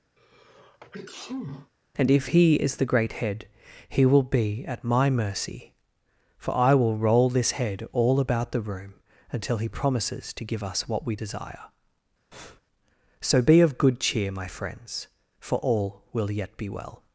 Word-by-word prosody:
And 135 -2 +2
if 135 -1 +4
he 165 +1 +6
is 140 -2 -1
the 135 - 0
great 115 -3 +1
Head, 110 -1 -5 0.4
he 135 - +3
will 140 +1 +6
be 120 -2 -1
at 125 -2 -8
my 125 +4 +3
mercy; 110 -7 -3 0.7
for - - -5
I 125 +2 +5
will 115 -5 +3
roll 115 +3 +4
this 125 -2 +2
head 115 -4 -4
all 125 +2 +3
about 120 -3 -1
the 120 - -1
room 100 -2 -9 0.4
until 120 0 -3
he 115 +2 -3
promises 130 -7 -3
to - - -9
give 110 -1 -6
us 100 0 -3
what 110 -2 -4
we 110 -3 -3
desire. 105 -1 -9 1.5
So 125 - +3
be 155 +6 +8
of 160 -7 +4
good 130 -3 +4
cheer, 105 -6 0
my 95 -1 -8
friends, 90 - -9 0.3
for - - -2
all 100 -3 -2
will 110 -4 -2
yet 105 0 -6
be 105 -3 -7
well." - - -12
120 Hz, 155 wpm, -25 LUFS, 105-130 Hz, 1.5 s, be